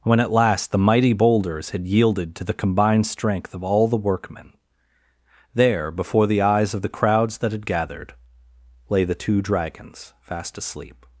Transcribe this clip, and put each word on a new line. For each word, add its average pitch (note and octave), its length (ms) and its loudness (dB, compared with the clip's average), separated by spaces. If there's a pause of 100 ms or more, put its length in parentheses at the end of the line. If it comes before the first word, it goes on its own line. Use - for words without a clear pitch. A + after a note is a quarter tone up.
When A#2 160 4
at G#2+ 120 -2
last A2 400 2
the G2 80 0
mighty A#2 340 4
boulders G2 580 0
had F2+ 160 -6
yielded F#2+ 500 2
to - 60 -10
the F2 120 -4
combined G#2 500 2
strength G2+ 480 -4
of F#2 100 -10
all G#2 240 2
the A#2 100 0
workmen, - 560 -6 (1000)
there, G#2 380 2
before F#2 360 0
the G#2 140 0
eyes G#2 320 2
of G2+ 80 -4
the G2 80 -4
crowds A2 500 0
that A2 120 -4
had G#2 140 -8
gathered, D#2 480 -6 (760)
lay F#2+ 140 2
the F2+ 120 -2
two G2+ 260 0
dragons, F#2 800 -6
fast - 360 -12
asleep. - 480 -14 (140)